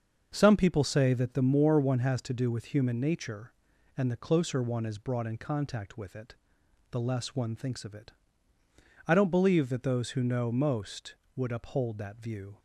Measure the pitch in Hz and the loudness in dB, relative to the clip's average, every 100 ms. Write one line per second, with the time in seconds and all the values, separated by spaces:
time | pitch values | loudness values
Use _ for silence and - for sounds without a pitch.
0 | _ _ _ - 202 208 185 156 135 147 | _ _ _ 4 6 8 4 2 0 2
1 | 131 123 123 - 131 143 151 156 135 127 | 2 2 -2 0 2 4 4 4 2 0
2 | 131 127 - 120 123 117 - 147 127 117 | 0 -2 -4 -2 -2 -2 -2 0 0 0
3 | 143 170 - 104 117 _ _ _ _ - | -2 -4 -6 -12 -16 _ _ _ _ -4
4 | 127 117 - 165 170 135 120 117 113 101 | -4 -4 0 0 2 -2 -2 -2 -4 -6
5 | - 120 113 113 - 147 143 120 98 - | -6 -4 -4 -8 -6 -4 -4 -8 -10 -12
6 | 98 107 113 - _ _ _ _ _ 123 | -14 -14 -18 -20 _ _ _ _ _ -6
7 | 120 127 - - 117 113 131 120 104 104 | -2 -4 -4 -6 -6 -6 -8 -8 -12 -16
8 | 110 _ _ _ _ _ _ _ _ _ | -20 _ _ _ _ _ _ _ _ _
9 | - 175 202 180 190 175 131 127 135 127 | 2 4 4 4 4 4 2 -2 0 0
10 | 117 131 123 123 120 120 151 117 98 - | -2 -2 0 0 0 0 0 0 -6 -14
11 | - - _ - 127 117 - 143 120 104 | -16 -20 _ -6 -6 -6 -4 -4 -4 -6
12 | 101 113 113 107 98 101 | -10 -10 -10 -10 -12 -16